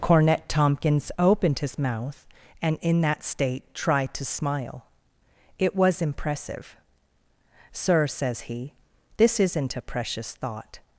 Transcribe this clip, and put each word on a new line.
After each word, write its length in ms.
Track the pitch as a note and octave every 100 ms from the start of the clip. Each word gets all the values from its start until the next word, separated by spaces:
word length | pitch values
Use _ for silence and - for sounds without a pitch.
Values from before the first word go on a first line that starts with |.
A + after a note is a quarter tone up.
Cornet 480 | - E3 D#3 D#3+ -
Tompkins 640 | D#3 D3 C#3+ D#3 D3 - -
opened 400 | F3+ G#3+ E3+ C3+
his 180 | C#3+ -
mouth, 480 | C3+ A2 B2+ - - - - -
and 160 | E3 -
in 200 | E3 E3+
that 220 | D#3+ D3+
state 400 | - - C3 C3 _
tried 400 | - - C#3 C3+
to 100 | -
smile. 600 | C3+ - D3 C#3+ B2 B2 _ _ _ _ _ _ _ -
It 160 | F#3
was 260 | F#3+ F#3 E3+
impressive. 760 | D3+ - D3+ D3+ - - - - _ _ _ _ _ _ _ _ -
"Sir," 360 | - - E3+ D3
says 340 | - C3 A#2
he, 320 | - A#2 C3+ _ _ _ _ -
"this 220 | A3+ -
isn't 360 | F#3+ D#3+ C3+
a 60 | -
precious 520 | - B2+ A2+ - A2+
thought." 460 | - B2+ G#2+ - - _